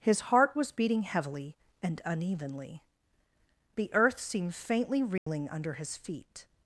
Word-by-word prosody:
His 215 -3 +5
heart 270 +3 +6
was 295 -3 0
beating 230 -1 +1
heavily 145 -5 -4 0.3
and 170 -4 -3
unevenly; 160 -4 -5 0.9
the 215 -4 -3
earth 230 +5 +6
seemed 175 -5 -3
faintly 245 +6 0
reeling 155 - -3
under 155 0 -5
his 150 +1 -7
feet. - - -12
180 Hz, 135 wpm, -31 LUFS, 155-230 Hz, 0.9 s, heart